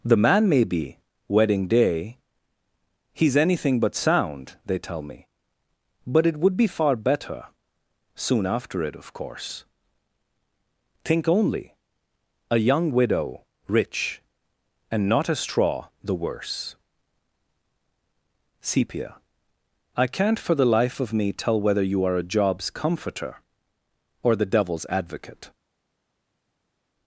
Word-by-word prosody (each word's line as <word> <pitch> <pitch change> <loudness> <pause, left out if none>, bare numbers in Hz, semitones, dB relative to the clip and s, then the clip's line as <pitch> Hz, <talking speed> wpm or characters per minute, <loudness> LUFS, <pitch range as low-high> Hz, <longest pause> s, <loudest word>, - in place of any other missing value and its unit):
The 120 -1 +5
man 195 - +5
may 135 -7 +5
be 80 -9 -4 0.3
wedding 105 -2 +3
day: 115 0 +2 0.9
he's 150 -4 +2
anything 150 -5 +3
but - - +1
sound, 70 -3 0
they 95 -1 -2
tell 80 -3 -8
me. 75 0 -15 0.8
But 160 +6 +4
it 165 -2 +2
would 185 +3 +3
be 230 +1 +4
far 150 -7 +1
better 110 - -2 0.7
soon 115 -7 +1
after 95 -3 -3
it, 75 -2 -4
of - - -16
course. - - -9 1.4
Think 165 0 0
only 200 +6 +1 0.7
a 115 - +3
young 140 +8 +2
widow, 125 -1 +1 0.3
rich, - - -1 0.7
and 105 -3 0
not - - +2
a - - +1
straw - - -1
the - - -2
worse!" - - -6 1.8
"Sepia, - - -2 0.8
I 125 - +3
can't 200 - 0
for 170 - 0
the 125 -7 +4
life 125 +3 0
of 120 -5 -3
me 105 -2 0
tell 110 +3 -1
whether 100 -1 +2
you 95 0 0
are 90 -1 +1
a 90 0 -4
Job's 95 -2 0
comforter 160 +2 -5 0.8
or 120 -2 +4
the 105 -2 -2
devil's 90 -7 +1
advocate." 95 -2 -7
115 Hz, 120 wpm, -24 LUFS, 95-150 Hz, 1.8 s, The